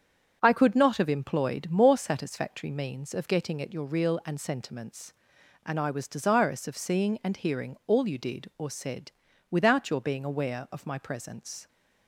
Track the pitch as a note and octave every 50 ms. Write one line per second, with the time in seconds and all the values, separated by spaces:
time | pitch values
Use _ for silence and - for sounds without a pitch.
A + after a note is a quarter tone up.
0 | _ _ _ _ _ _ _ _ - A#3 A#3 - C4 A#3+ G3+ B3+ C#4 C4+ A3 -
1 | F#3 D3+ C#3+ C#3+ C#3 - - D3 C3+ B2+ B2+ C3+ D3 D#3+ E3 F#3+ A#3 C4 C#4 B3
2 | - - D3+ C3 - - - - - - _ - - D#3 C#3 D3 C#3 C3 C3 C3
3 | C#3+ - - - - - F#3+ F3 - - D#3+ C#3+ C#3+ - - D#3+ D3 C3+ D3+ E3
4 | E3 E3 E3 E3 - D#3+ D3 C#3+ - - D3 B2+ - - B2 A#2+ A2+ G#2 - -
5 | - - _ _ _ _ _ _ _ _ _ _ _ - D#3 D#3 D3 D3 C3 C#3
6 | C3+ - - D3+ - G3+ G#3+ A#3+ A3 D3 A#2+ - - D#3 - - - - F3+ F#3
7 | G3 G#3 G#3+ - - F#3+ F#3+ - - E3+ C#3 B2+ B2 B2+ C#3 - _ - G#3 B3+
8 | C4+ G#3 C#3 B2+ - B2+ A#2+ - C#3 - _ - D#3+ C#3 - - - C#3 B2 -
9 | - - _ _ _ _ _ _ _ _ F3+ F3 E3+ A3 B3 C#4 - - D#3 C3
10 | - D3+ C#3 C3+ C3+ C#3+ C#3+ C#3+ C#3+ B2 B2 B2 C3+ - - C3 - D#3 C#3 C3+
11 | - - C3+ A#2+ - - A#2+ A2+ _ - - - - _ _ _ _ _ _ _
12 | _